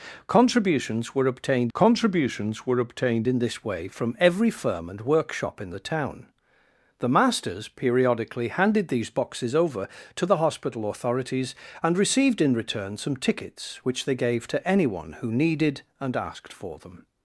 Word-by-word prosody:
Contributions 190 - +3
were 135 -1 +2
obtained 125 -2 0
contributions 175 - +2
were 125 -1 +1
obtained 120 0 -1
in 125 0 +2
this 120 -2 -3
way - - -5
from 120 0 -5
every 180 +6 +5
firm 85 - -4
and 100 +3 -12
workshop 155 +5 -1
in - - -10
the - - -10
town. - - -5 0.7
The 125 - -1
masters 230 - +2
periodically 120 -2 0
handed 200 - +2
these 120 -5 -2
boxes 120 -2 -4
over 155 - +1 0.3
to - - -1
the - - +4
hospital 110 -2 -2
authorities 130 +3 -3 0.3
and 165 +3 +2
received 260 +4 +4
in 140 -6 +4
return 105 -3 -4
some 135 +5 -4
tickets 130 - -5
which 130 0 -2
they 135 -2 0
gave 120 -2 -1
to - - -3
anyone 95 - +1
who 115 +6 -6
needed 155 +2 +1 0.2
and 135 -3 -4
asked - - -7
for - - -12
them. - - -21
130 Hz, 155 wpm, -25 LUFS, 115-165 Hz, 0.7 s, every